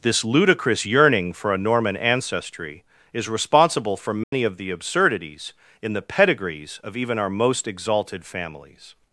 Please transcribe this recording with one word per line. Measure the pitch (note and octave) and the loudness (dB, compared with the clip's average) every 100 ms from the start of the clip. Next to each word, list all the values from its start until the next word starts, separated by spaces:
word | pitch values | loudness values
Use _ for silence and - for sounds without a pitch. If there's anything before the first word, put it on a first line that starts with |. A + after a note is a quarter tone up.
This | A#2+ - | 2 0
ludicrous | A2+ C#3 G3 F3 C3 G#2 | 2 4 4 2 2 -2
yearning | G2+ B2+ D3+ A2 F2 | 0 4 6 4 0
for | E2+ G#2+ | -4 -2
a | F#2+ | 0
Norman | G#2 A#2 A2 | 2 2 0
ancestry | G2 A#2+ B2+ - F2+ - - D#2+ D2 _ _ _ | -2 0 0 -2 -6 -6 -12 -14 -14 _ _ _
is | A#2 A2 | -8 -4
responsible | A2+ - D3 E3 D3 G#2 G2 | -6 4 6 6 2 -2 -4
for | - | -4
many | G#2+ A2 C3+ | -4 -2 0
of | A2+ F#2 | -2 -2
the | F#2+ | -8
absurdities | F2 - F3 F#3+ G2+ D#2+ D2+ - _ _ _ | -8 -4 2 2 2 -6 -14 -18 _ _ _
in | - | -6
the | G#2 | -6
pedigrees | - - G3 C#3+ F#2 D#2 D2+ - | -4 4 4 4 -4 -6 -12 -14
of | G#2+ | -10
even | A2 A#2+ A2+ | -8 -4 0
our | G2+ | 0
most | G2 B2 B2+ A#2 | 2 2 2 -6
exalted | F2+ A2 G#2+ G2 F#2 | -8 -2 -2 -2 -10
families. | - F#2+ E2+ C#2+ C#2+ - - _ _ | -10 -10 -10 -12 -20 -20 -20 _ _